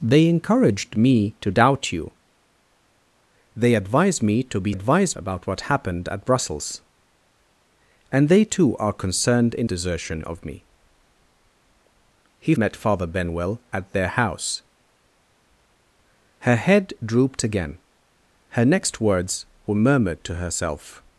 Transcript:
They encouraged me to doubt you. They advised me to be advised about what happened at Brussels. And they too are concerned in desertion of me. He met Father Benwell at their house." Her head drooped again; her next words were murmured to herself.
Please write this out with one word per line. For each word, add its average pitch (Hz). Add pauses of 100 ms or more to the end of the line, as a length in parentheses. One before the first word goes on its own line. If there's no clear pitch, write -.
They 147
encouraged 170
me 110
to 104
doubt 120
you. 78 (1400)
They 120
advised 120
me 107
to -
be 101
advised 123
about 92
what 95
happened 87
at 101
Brussels. - (1300)
And 143
they 202
too 156
are 104
concerned 120
in 117
desertion 87
of 82
me. 71 (1700)
He 160
met 104
Father 95
Benwell 87 (120)
at 98
their 92
house." - (1800)
Her 123
head 190 (100)
drooped 123
again; 90 (720)
her 117
next 180
words 92 (200)
were 104
murmured 110
to 90
herself. 82 (160)